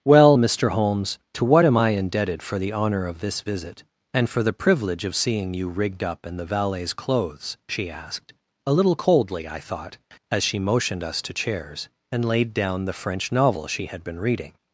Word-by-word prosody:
"Well, 145 +1 +10
Mister 120 -4 +4
Holmes, 105 -2 0
to - - -3
what 155 +8 +7
am 140 -8 +6
I 115 0 +5
indebted 100 -1 -2
for 100 - -4
the 95 +2 -3
honor 105 -4 -1
of 85 -1 -9
this 100 +1 -3
visit, 90 -5 -8 0.3
and 125 -2 +2
for 115 - -1
the 110 - +1
privilege 105 - +1
of 95 - -4
seeing 100 -6 0
you 90 0 -4
rigged 95 +1 -3
up 85 -2 -5
in 85 +1 -10
the 85 - -7
valet's 95 -2 -2
clothes?" 115 - -3
she - - -4
asked, - - -10 0.3
a 140 - +1
little 185 0 +4
coldly, 95 - +2
I 80 0 -9
thought, - - -10 0.3
as - - +1
she 105 - +1
motioned 100 -3 0
us 80 -2 -3
to - - -8
chairs, - - -5 0.2
and 120 -1 -1
laid 115 0 +1
down 95 -2 -2
the 95 - -6
French 95 -1 -4
novel 125 - +2
she - - -3
had - - -11
been 85 -1 -9
reading. 120 +3 -3
105 Hz, 205 wpm, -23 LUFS, 90-120 Hz, 0.3 s, Well